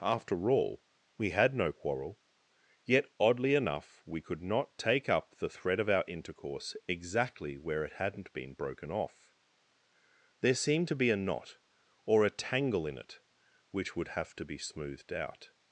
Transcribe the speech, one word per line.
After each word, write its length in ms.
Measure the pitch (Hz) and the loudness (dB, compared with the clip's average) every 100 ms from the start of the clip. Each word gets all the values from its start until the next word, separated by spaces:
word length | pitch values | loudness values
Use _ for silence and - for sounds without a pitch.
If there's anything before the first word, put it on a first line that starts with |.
After 480 | 95 113 - 90 101 | 2 0 0 0 2
all, 340 | 135 50 - _ _ _ - | 2 2 -4 _ _ _ -2
we 120 | 104 | 0
had 240 | 90 127 | 4 4
no 180 | 131 85 | 4 0
quarrel, 460 | - 73 67 71 104 _ _ _ _ _ _ | 0 -2 -2 -4 -10 _ _ _ _ _ _
yet 220 | - 127 - _ | 2 2 2 _
oddly 340 | 107 120 131 | 4 4 2
enough 480 | 143 107 73 - - | 2 2 -2 -6 -20
we 160 | - 82 | -8 -8
could 200 | - 82 | -4 -6
not 360 | 90 113 143 - | 0 -2 -2 -2
take 300 | 113 131 - | 0 2 4
up 280 | 85 - | 0 0
the 140 | - 85 | -6 -6
thread 300 | - 92 95 | -2 0 2
of 80 | 104 | 4
our 140 | 95 - | 2 2
intercourse 680 | 82 - - 71 69 - - - | -6 -10 -10 -8 -8 -10 -12 -6
exactly 720 | 87 87 104 127 - 76 69 | -6 -2 -2 -2 -4 -8 -6
where 260 | 80 76 | -4 -2
it 100 | 76 | -4
hadn't 400 | - 98 98 92 | -4 -6 -6 -12
been 220 | 69 65 | -10 -10
broken 360 | 69 71 65 76 | -8 -8 -8 -6
off. 420 | 98 85 _ _ _ _ _ _ _ _ _ _ _ _ _ | -4 -6 _ _ _ _ _ _ _ _ _ _ _ _ _
There 140 | 120 | 0
seemed 340 | 131 - 156 170 | 2 0 0 0
to 80 | 139 | 0
be 140 | 123 | 2
a 80 | 101 | 2
knot 400 | 95 64 - - _ _ _ _ - | 0 -4 -6 -20 _ _ _ _ 4
or 180 | 110 | 6
a 60 | 104 | 6
tangle 560 | - - 127 139 98 78 | 2 -2 0 2 0 -2
in 120 | 65 | -6
it, 220 | - - _ _ _ _ _ | -14 -20 _ _ _ _ _
which 260 | 98 90 - | -4 -4 -4
would 140 | 80 | -4
have 260 | - 78 - | -4 -6 -8
to 100 | 76 | -10
be 120 | 73 | -8
smoothed 540 | - 80 73 69 - | -10 -8 -8 -8 -10
out. 380 | 87 73 - - _ _ | -8 -8 -10 -20 _ _